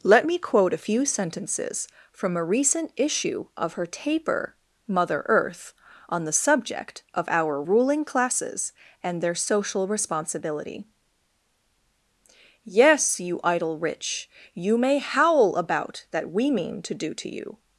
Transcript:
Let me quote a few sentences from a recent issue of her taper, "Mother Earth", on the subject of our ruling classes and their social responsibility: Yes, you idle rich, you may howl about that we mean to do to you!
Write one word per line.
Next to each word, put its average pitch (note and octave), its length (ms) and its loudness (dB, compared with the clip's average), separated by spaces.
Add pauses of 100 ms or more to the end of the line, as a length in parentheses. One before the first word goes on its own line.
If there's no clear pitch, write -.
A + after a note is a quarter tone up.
Let A3+ 220 8
me E4+ 140 0
quote F#3+ 340 2
a D#3+ 60 -6
few A3+ 280 0
sentences - 840 -4 (240)
from F3+ 240 -2
a E3+ 60 0
recent C#4 520 0
issue - 520 -2 (100)
of - 160 -2
her F3+ 120 -4
taper, - 680 -4 (320)
"Mother F3 400 0
Earth", E3 460 0 (360)
on E3+ 160 -2
the D#3 80 -4
subject - 720 -2 (120)
of E3+ 140 -2
our D#3 340 0
ruling B3+ 420 4
classes - 720 -2 (300)
and F3 180 -2
their E3+ 140 0
social G3+ 520 0
responsibility: D#3+ 1000 -4 (1800)
Yes, B3 560 4
you F3+ 220 -4
idle E3 360 0
rich, - 500 -6 (240)
you G3 240 0
may C4 220 2
howl C#4 560 4
about E3 560 -4
that D#3 200 -4
we A#3+ 200 0
mean E3 320 -4
to - 120 -8
do D#3 180 -6
to - 200 -10
you! - 260 -12 (200)